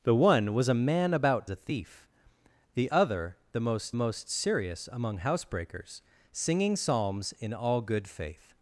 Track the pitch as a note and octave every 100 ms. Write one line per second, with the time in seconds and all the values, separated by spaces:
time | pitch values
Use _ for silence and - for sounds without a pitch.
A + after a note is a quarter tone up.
0 | - A#2 F#3+ C#3 G#2 A2 B2+ A#2+ B2+ E3+
1 | F3+ D#3+ C#3 A#2+ G2 F#2+ - C#3 F2 -
2 | _ _ - _ _ _ _ - - D3
3 | C3+ F#2+ E2+ - _ A#2+ A#2 A2 - A#2+
4 | A#2 - - - G3 F3 F2+ F2 - A#2+
5 | A#2 G2 A#2 E3+ - F#2 E2 F2 - -
6 | _ _ _ - - F3 G3+ G3+ - A#2+
7 | G2+ G2 G2 - A2 A2 A#2+ B2 A2 G#2+
8 | G2+ - D#2 D2+ - _